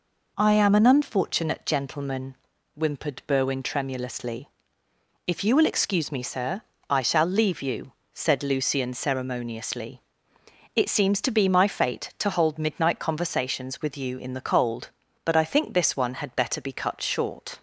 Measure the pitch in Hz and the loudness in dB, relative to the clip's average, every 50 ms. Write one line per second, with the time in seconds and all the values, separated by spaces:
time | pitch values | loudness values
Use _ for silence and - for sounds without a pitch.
0 | _ _ _ _ _ _ _ - 214 214 214 214 208 202 202 208 214 247 269 294 | _ _ _ _ _ _ _ 2 2 4 6 6 6 6 6 8 8 8 8 6
1 | 285 - - 202 156 - - - 165 156 - - _ - 160 139 139 135 - 147 | 4 2 0 0 0 2 -2 -2 -2 -2 -4 -4 _ -2 -2 -2 -2 -4 -6 -6
2 | 143 139 135 131 131 135 131 _ _ _ _ _ _ _ _ 151 156 151 147 - | -4 -4 -4 -4 -6 -8 -12 _ _ _ _ _ _ _ _ -2 -2 -2 -2 -2
3 | - 151 131 - _ - 143 135 135 131 135 131 127 - - 143 135 135 131 123 | -6 -8 -8 -8 _ 2 2 2 4 2 0 -4 -4 -2 -2 -2 -2 -2 -4 -6
4 | 123 127 - - - 120 117 117 147 _ _ _ _ _ _ _ _ _ _ _ | -6 -6 -8 -6 -6 -6 -6 -6 -10 _ _ _ _ _ _ _ _ _ _ _
5 | _ _ _ _ _ - 175 - - 208 247 302 311 - - - - - 196 175 | _ _ _ _ _ -4 -4 0 2 2 4 4 4 2 2 -2 -4 0 -2 -2
6 | 147 - 147 123 123 - - 131 123 131 175 226 _ _ _ _ _ _ 143 135 | -2 -2 -4 -6 -6 -6 -6 -4 -2 -2 -2 -4 _ _ _ _ _ _ 0 0
7 | 123 - - 156 160 180 185 208 226 202 170 - 139 135 120 101 - 131 _ _ | 0 2 2 2 2 4 2 2 2 2 0 -2 -4 -4 -4 -4 -6 -12 _ _
8 | _ _ _ - - - 143 131 147 139 139 135 - - - 143 127 123 127 - | _ _ _ -4 0 0 2 2 2 0 0 0 0 0 -2 -2 -2 -2 -6 -4
9 | - 147 135 131 127 127 127 123 120 117 113 113 - - - 123 113 117 127 - | -2 -2 -2 -2 -2 -4 -4 -4 -6 -6 -8 -8 -8 -8 -6 -6 -8 -8 -12 -18
10 | _ _ _ _ _ _ _ _ _ - _ _ - _ _ 233 - - - - | _ _ _ _ _ _ _ _ _ -20 _ _ -20 _ _ 0 0 2 2 2
11 | 196 190 202 - - 262 214 220 196 190 185 180 190 202 - - 147 127 - - | 4 4 2 2 0 0 2 4 4 4 6 4 4 2 2 0 0 0 0 -6
12 | - - - _ - 208 - 175 160 160 143 147 156 156 - - 165 165 - - | -10 -14 -10 _ -4 -2 2 2 2 2 0 -2 -4 -4 -2 2 0 0 0 0
13 | - - 156 151 170 - - 143 127 127 - - 127 131 135 - - 147 - 143 | -2 -4 -2 -2 -4 -2 -2 -4 -4 -4 -6 -6 -6 -8 -6 -4 -4 -6 -4 -4
14 | 135 127 127 127 - 131 127 131 - - 190 165 131 117 113 123 - - _ _ | -6 -6 -6 -6 -6 -6 -6 -6 -4 0 2 2 2 2 -2 -6 -10 -16 _ _
15 | _ _ _ _ _ - 160 160 160 - - 294 - - - 180 160 - - - | _ _ _ _ _ 2 2 2 2 2 0 -2 -2 -2 -6 -4 -4 -4 -2 -2
16 | 127 120 131 - 147 127 _ - 123 - - 156 - 139 131 - - 127 - - | -2 -2 -2 -6 -8 -4 _ -2 -2 -2 -2 -6 -6 -8 -8 -4 -6 -6 -4 -4
17 | - - - - 139 104 80 - _ - - - | -8 -4 -2 -2 -2 -2 -4 -8 _ -16 -14 -14